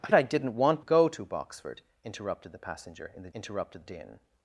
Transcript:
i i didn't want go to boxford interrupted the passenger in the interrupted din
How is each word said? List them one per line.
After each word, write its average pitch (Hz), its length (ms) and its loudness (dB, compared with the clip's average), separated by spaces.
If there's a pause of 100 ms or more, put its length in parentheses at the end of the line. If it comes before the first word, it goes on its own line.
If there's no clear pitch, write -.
i - 100 0
i 175 80 8
didn't 135 340 0
want 147 280 4
go 165 280 6
to 113 160 -6
boxford - 580 -10 (220)
interrupted 101 480 -8
the - 60 -18
passenger 85 560 -12
in 95 80 -16
the 92 120 -14
interrupted 98 480 -8
din 80 400 -16 (260)